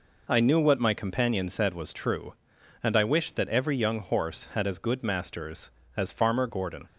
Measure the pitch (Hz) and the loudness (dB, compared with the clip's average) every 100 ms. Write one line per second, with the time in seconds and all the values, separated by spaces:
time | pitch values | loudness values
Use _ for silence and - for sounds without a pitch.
0 | _ _ - 123 120 160 151 135 117 104 | _ _ 0 4 6 6 4 4 2 0
1 | 98 107 120 107 92 - 104 87 78 - | -2 0 0 0 -2 0 -2 -2 -8 -4
2 | 123 85 76 - _ _ - - 120 113 | -4 -4 -6 -16 _ _ -20 -6 2 2
3 | 107 160 - - 101 117 143 135 107 110 | 4 0 0 -4 0 0 0 0 0 -2
4 | 98 110 82 - - 113 98 87 113 127 | -2 0 0 -6 -6 -2 -2 -2 -4 -2
5 | 110 92 - 87 78 78 - _ _ - | -2 -2 -4 -8 -10 -10 -14 _ _ -4
6 | 95 - 113 120 123 95 90 76 - | -4 2 2 2 -2 -2 -4 -6 -14